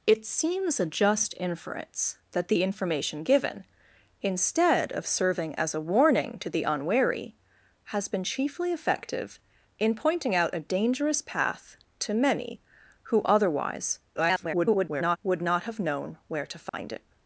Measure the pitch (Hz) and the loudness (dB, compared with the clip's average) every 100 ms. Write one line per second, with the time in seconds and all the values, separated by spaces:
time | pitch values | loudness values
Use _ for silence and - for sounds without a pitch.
0 | - 220 - - 320 370 381 - 165 - | 4 2 2 -4 -2 0 -2 0 -2 2
1 | 202 214 - - 180 170 - - - - | 2 2 -2 -2 -4 -4 -8 -10 -8 -6
2 | - - _ 175 180 170 190 196 175 151 | -6 -8 _ -6 0 2 2 0 -2 0
3 | - 151 160 269 - 202 - _ _ _ | -2 -4 2 4 2 -8 -16 _ _ _
4 | _ _ 196 185 - - 349 208 110 - | _ _ -2 0 0 2 4 4 0 -4
5 | 180 - 185 185 160 - 160 156 156 202 | -4 0 0 0 -4 -2 -2 -2 0 4
6 | 311 202 - - 180 165 - 147 147 233 | 6 4 0 -8 -4 -2 0 -2 0 2
7 | 226 - - - _ _ _ _ - 208 | 2 -2 -8 -16 _ _ _ _ -6 -6
8 | 202 190 180 - 277 - 349 349 - - | -2 -4 -4 -2 -4 -2 -4 -2 -2 -2
9 | - - 202 - _ _ _ _ 220 226 | -4 -6 -8 -14 _ _ _ _ 0 2
10 | 302 339 247 180 170 170 147 185 226 254 | 0 0 0 2 0 -2 -2 0 2 2
11 | 294 302 - 165 139 - - - _ _ | 0 -2 -4 -2 -2 -2 -14 -20 _ _
12 | - 214 277 190 - - _ - - _ | -4 2 2 2 -4 -12 _ -20 -20 _
13 | - 220 - 208 196 143 - - - - | 0 2 4 4 4 2 -2 -4 -6 -6
14 | _ - 165 185 165 175 170 202 175 147 | _ 0 2 2 0 2 4 2 0 0
15 | 170 170 190 180 170 175 202 220 170 143 | 0 0 0 0 2 0 -2 -2 -2 -2
16 | 143 160 _ 156 143 165 - - - - | -4 -12 _ -6 -6 -10 -8 -8 -8 -12
17 | _ _ | _ _